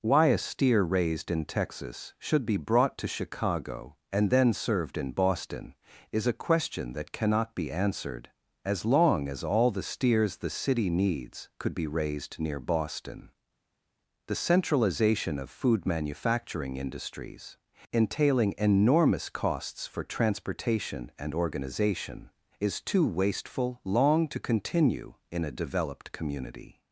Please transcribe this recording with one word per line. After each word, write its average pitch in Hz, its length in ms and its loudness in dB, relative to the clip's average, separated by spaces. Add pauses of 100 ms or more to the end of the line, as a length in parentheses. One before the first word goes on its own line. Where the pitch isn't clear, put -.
Why 143 240 6
a 113 120 4
steer 123 420 2
raised 85 480 0
in 80 160 0
Texas - 720 -6
should 147 260 0
be 104 140 0
brought 117 400 2
to - 160 -6
Chicago 71 840 -4 (140)
and 101 200 2
then 127 200 6
served 92 460 -2
in 69 140 -2
Boston 73 640 -2 (360)
is 107 140 0
a 120 160 0
question 87 520 -2
that 73 180 -6
cannot 110 420 0
be 73 180 -4
answered 76 600 -2 (340)
as 101 180 -2
long 117 460 2
as 69 140 -6
all 107 260 2
the 95 140 -2
steers 110 540 2
the 82 120 -4
city 113 400 0
needs 85 600 0 (100)
could 82 160 -4
be 85 100 -2
raised 76 540 -2
near 76 200 0
Boston. 65 680 -4 (960)
The 104 80 -2
centralization 110 1040 2
of 67 100 -8
food 117 380 2
manufacturing 80 880 -2
industries, 65 800 -8 (340)
entailing 117 680 2
enormous 107 720 4
costs - 560 -4
for - 160 -6
transportation 104 1120 -2
and 73 160 -6
organization, 76 960 -2 (320)
is 104 200 -2
too 175 260 2
wasteful 101 760 -2
long 143 440 2
to - 120 -8
continue 104 760 0 (160)
in 85 140 -2
a 73 60 -4
developed 71 600 -4
community. 62 680 -6 (120)